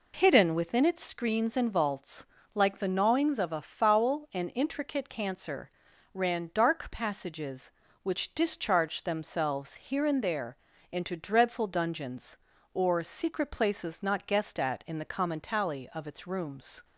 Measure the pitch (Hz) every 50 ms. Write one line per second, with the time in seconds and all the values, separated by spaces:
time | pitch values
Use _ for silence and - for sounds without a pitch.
0 | _ _ - - 370 381 302 233 185 165 160 165 170 - - 240 277 339 330 -
1 | - - - - 247 226 220 226 226 226 - 254 247 226 196 180 151 147 139 -
2 | _ - - - - _ _ _ _ _ _ 208 196 196 202 - 202 185 185 185
3 | 196 220 240 269 294 302 285 226 185 160 165 151 - - - - 226 214 214 214
4 | 233 254 285 302 294 _ - 185 180 - - 233 285 311 - - 277 - - 285
5 | 262 - - - 214 190 185 - - - 147 131 - - _ _ _ _ _ _
6 | _ _ _ 185 185 180 175 170 170 165 _ 220 226 277 320 - - - - -
7 | 233 214 196 - - 175 160 - 151 139 131 131 - - _ _ _ _ _ _
8 | _ 196 185 - - - _ - 330 330 - - - - 196 175 160 156 - -
9 | - 180 165 160 156 - - 175 156 151 139 139 139 - - - - - 269 277
10 | 294 302 285 269 220 185 160 143 123 117 131 _ _ _ _ _ _ _ - 180
11 | 175 - 180 165 - - 208 226 240 233 - - 226 190 175 175 170 165 165 -
12 | 147 123 127 123 - - - _ _ _ _ _ _ _ _ 190 185 180 175 170
13 | 160 - - - - 330 - - 294 285 - - 233 202 202 - - 165 160 -
14 | - 196 202 190 - - 202 202 208 - - - 143 131 123 - - - 160 156
15 | 151 _ - - 185 170 160 156 - - 220 214 202 175 147 135 127 - - 160
16 | 147 151 143 - - 180 185 190 170 147 139 135 - - - - - _ _